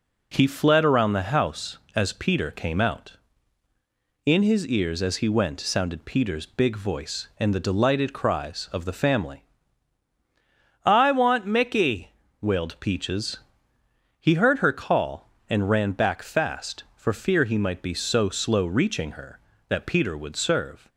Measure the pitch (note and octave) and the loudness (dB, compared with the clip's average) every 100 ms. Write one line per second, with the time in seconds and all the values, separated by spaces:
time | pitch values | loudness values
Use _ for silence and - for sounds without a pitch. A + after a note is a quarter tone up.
0 | _ _ _ - C3+ - D3+ D#3 D#3 B2+ | _ _ _ 2 2 4 4 6 6 4
1 | G#2+ G2+ F#2+ D3 F2+ - - - _ - | 4 0 0 0 0 -4 -14 -16 _ -2
2 | G2 - - E3+ D2+ - E2+ E2 A2+ - | -2 -2 -2 0 -2 -6 -4 0 0 -2
3 | - _ _ _ _ _ _ _ _ _ | -14 _ _ _ _ _ _ _ _ _
4 | _ _ - F3 G#3 A3 F3+ A2+ E2+ E2 | _ _ 2 4 4 2 0 0 0 0
5 | F#2+ - A2+ A2 F2+ C#2+ - G#2 F2+ E2 | -4 -2 0 2 0 -4 -4 -2 -2 -6
6 | - C3+ A2 D#2 - - B2+ G#2+ G2+ D2+ | -4 -2 -2 -4 -8 0 0 0 -6 -6
7 | - - - _ G#2+ F#2+ G2 F#2+ B2 C#3 | -8 -12 -12 _ 0 0 0 0 2 0
8 | C#3 - A#2 E2 D2 - - F#2+ F2 - | -4 -2 -2 -2 -6 -12 -8 -8 -8 -2
9 | C#3+ C3 - - _ _ _ _ _ _ | 0 0 -2 -12 _ _ _ _ _ _
10 | _ _ _ _ _ _ _ _ - G#3+ | _ _ _ _ _ _ _ _ 4 6
11 | C4+ C4+ B3 B3 G3 A3+ B3 A3+ D#3 G2+ | 4 4 2 2 0 0 0 2 2 0
12 | - _ _ _ G#2 F#2 E2 - - F2+ | -8 _ _ _ 0 0 -2 -4 -2 -2
13 | - F#2+ G#2+ - _ _ _ _ _ _ | -2 -4 -6 -12 _ _ _ _ _ _
14 | _ _ - D#3+ A#3+ C#4 D#3+ - - B2+ | _ _ 2 4 4 4 0 -2 0 0
15 | D2 C#2 _ _ _ G#2+ F#2+ G#2+ G2+ G2 | 0 -8 _ _ _ 0 2 2 2 0
16 | G#2+ F2 - - C#3 C2+ - - - _ | -2 -2 -4 -2 -2 -6 -12 -14 -18 _
17 | - G#2 - F3+ A2+ A2 G2 F2+ F#2 E2+ | -4 -2 0 2 2 0 0 -2 -6 -6
18 | - A#2+ G2+ - - G#2+ F2 G2+ G#3 - | 0 2 2 -2 0 0 2 0 0 -2
19 | D2+ C#2+ - - _ _ _ F2+ - F3 | -8 -10 -18 -20 _ _ _ -6 0 0
20 | A#2 D2+ D2 - - D#3 C#2 D2 _ | 0 -4 -8 -6 -2 -2 -2 -14 _